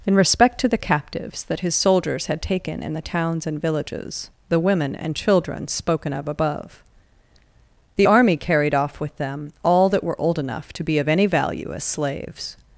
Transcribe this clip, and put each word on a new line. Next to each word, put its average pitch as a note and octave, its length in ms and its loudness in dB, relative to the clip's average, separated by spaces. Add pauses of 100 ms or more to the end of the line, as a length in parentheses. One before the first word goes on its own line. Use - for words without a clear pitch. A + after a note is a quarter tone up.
In G3 120 2
respect A#3 460 4
to B3+ 60 0
the A3 120 0
captives - 640 -4
that D#3+ 160 -6
his E3+ 160 -2
soldiers F3 500 2
had D#3 160 -4
taken F3+ 400 -4
in - 120 -6
the D#3 100 -6
towns E3 420 -2
and D3+ 160 -4
villages - 680 -6 (180)
the E3+ 100 4
women E3 360 0
and D#3+ 200 -4
children F3 520 0
spoken - 440 -4
of C#3+ 160 -6
above D3+ 440 -4 (1300)
the G3+ 100 6
army G#3 320 6
carried D3 360 2
off C#3+ 280 -2
with D3 180 -6
them C#3+ 320 -6 (140)
all F3+ 240 6
that F#3+ 160 0
were E3 140 -4
old D#3+ 200 0
enough - 360 -6
to E3 100 -6
be D#3 140 2
of C#3 100 0
any F#3 180 4
value D3 480 -2
as D3+ 80 -8
slaves. - 760 -6 (180)